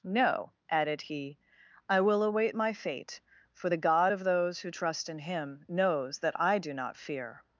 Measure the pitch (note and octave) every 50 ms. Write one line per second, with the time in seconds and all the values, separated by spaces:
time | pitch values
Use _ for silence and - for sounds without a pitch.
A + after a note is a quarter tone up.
0 | - F#3 F#3+ A#3+ C4 F3+ - - F2+ - _ _ _ - E3 D#3+ D3+ D3+ D3+ D3
1 | - - D#3 C#3+ C#3 C#3 C#3+ _ _ _ _ _ - - - - _ - G3 F#3+
2 | F#3+ G#3 G#3 G#3 G#3 G#3+ G#3 G#3+ A3 - - A3 A3 A3 G#3 - - F3+ C#3 -
3 | - - - - _ _ _ - _ _ _ - - F3+ F3 E3 D#3 E3 D#3+ E3
4 | F3+ F#3+ G#3 F#3 F#3 F#3+ F3+ F3+ F3 F3 F3 - - F3 E3+ - F3+ E3 D#3+ -
5 | - - D#3+ D#3 C#3+ E3+ F#3 E3 D3 C#3 C#3 C#3 - - F3 F3+ F#3+ F#3+ E3 C#3+
6 | C3 C3 D3+ - - D#3+ - - E3 F3+ G#3 G#3 D#3+ D3+ C#3 C3+ B2+ A#2+ - -
7 | - - D3 C3 B2 A2+ A2 - _ _ _